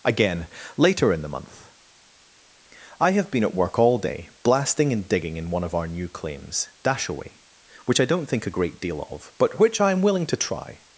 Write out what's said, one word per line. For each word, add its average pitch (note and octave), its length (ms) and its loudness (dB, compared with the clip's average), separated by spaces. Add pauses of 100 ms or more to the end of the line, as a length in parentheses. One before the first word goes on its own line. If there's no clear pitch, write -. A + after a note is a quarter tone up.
Again, G2+ 440 2 (300)
later D3 360 4
in D#2 80 -2
the D2 80 -8
month: - 400 -12 (1300)
"I F3 120 4
have F#3+ 180 0
been A#2+ 140 0
at G#2 100 0
work F2+ 240 0
all A#2 220 4
day, E2+ 300 -6 (140)
blasting C#3 480 2
and G#2 160 -2
digging E2 300 -2
in E2 140 -6
one F2 120 -2
of E2+ 120 -4
our E2 120 -2
new E2+ 220 -8
claims, - 600 -8 (140)
'Dashaway,' - 560 -4 (460)
which B2 140 2
I C3 60 6
don't D3+ 220 -2
think A#2 200 -4
a F#2+ 40 -6
great F2 320 -4
deal D#2+ 300 -6
of, - 280 -14
but B2+ 200 2
which A3 220 4
I G3 100 4
am F#3 100 0
willing F#3 260 2
to - 100 -2
try. - 440 -8 (160)